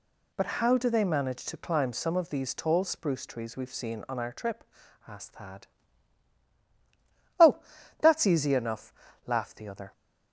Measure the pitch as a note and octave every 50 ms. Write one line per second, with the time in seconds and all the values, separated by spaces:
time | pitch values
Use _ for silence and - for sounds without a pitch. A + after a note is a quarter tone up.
0 | _ _ _ _ _ _ _ - F#3 - - - A3+ A#3+ B3+ B3 B3+ B3 A3 A3+
1 | G#3 F#3 D#3+ C#3+ C3+ C3 B2+ - - - - - - - E3+ D3+ C3+ B2 A#2+ -
2 | - D#3+ F3 F#3 F3 - - C3+ C3+ B2 - - - D#3+ E3 F3+ F#3+ - - -
3 | - D3+ C3+ - - - - A#2 A2+ A2+ - C3 B2+ - - - - A2+ A2+ A2
4 | - - C3 B2+ A#2+ A#2+ B2 - - A#3 A3 - - _ _ - - - - _
5 | _ - G#2+ G2+ - - _ - G#2+ F#2+ F#2+ G2+ - _ _ _ _ _ _ _
6 | _ _ _ _ _ _ _ _ _ _ _ _ _ _ _ _ _ _ _ _
7 | _ _ _ _ _ _ _ - E4+ D4 - - - - - - - - _ _
8 | - D#4+ D4+ - - G#3 F3 D#3+ C3+ D3 C3+ B2+ A#2 A#2 A2 - - - _ -
9 | - - - _ _ - A#2+ A2+ G#2 - - - A2 G#2 G2 - G2 G2 _ _
10 | _ _ _ _ _ _